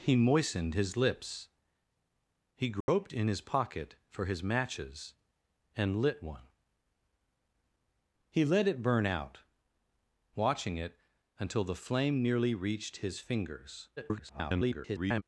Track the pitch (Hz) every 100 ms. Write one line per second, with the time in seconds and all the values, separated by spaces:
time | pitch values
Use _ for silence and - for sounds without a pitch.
0 | - 127 120 151 147 92 82 85 98 104
1 | 123 - - - - _ _ _ _ _
2 | _ _ _ _ _ _ 127 101 - 190
3 | 196 123 107 95 - 139 120 82 73 -
4 | _ - 95 90 95 120 127 - 69 69
5 | - _ _ _ _ _ _ - 101 101
6 | 139 - 80 73 - _ _ _ _ _
7 | _ _ _ _ _ _ _ _ _ _
8 | _ _ _ 165 147 190 196 135 117 120
9 | 101 87 69 - _ _ _ _ _ _
10 | _ _ _ - 113 147 107 85 85 _
11 | _ _ _ _ 92 117 92 87 - 127
12 | 143 139 120 120 120 107 98 107 - -
13 | 98 87 - 120 85 71 - - - -
14 | - 110 - - 78 90 123 76 - 98
15 | 95 110